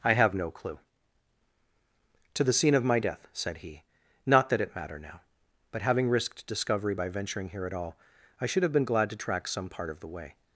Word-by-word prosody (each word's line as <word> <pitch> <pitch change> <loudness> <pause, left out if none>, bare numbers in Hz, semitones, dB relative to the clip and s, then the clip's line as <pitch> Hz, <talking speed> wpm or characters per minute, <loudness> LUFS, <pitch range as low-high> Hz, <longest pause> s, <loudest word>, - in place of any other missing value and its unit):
'I 115 - +6
have 110 -4 +5
no 90 -4 -3
clue - - -10 1.5
to 145 - +2
the 130 -2 +3
scene 145 +4 +6
of 135 - +4
my 120 -2 +4
death,' 115 - -3
said - - -5
he. 75 0 -15 0.4
'Not - - +7
that - - +2
it - - -4
matter 75 - -9
now. 80 +3 -16 0.5
But - - -6
having 125 -1 +3
risked 120 -1 -1
discovery 105 -2 -1
by 90 -1 -3
venturing 100 0 -6
here 95 -2 -7
at 90 - -8
all, 85 -3 -7 0.4
I - - -1
should 190 - +1
have 170 -4 +2
been 145 -3 +4
glad 110 -3 +2
to 110 - -9
track 90 -3 -4
some 95 -1 -4
part 85 -3 -7
of 75 - -13
the - - -12
way. 85 -3 -13
100 Hz, 215 wpm, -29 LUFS, 90-120 Hz, 1.5 s, Not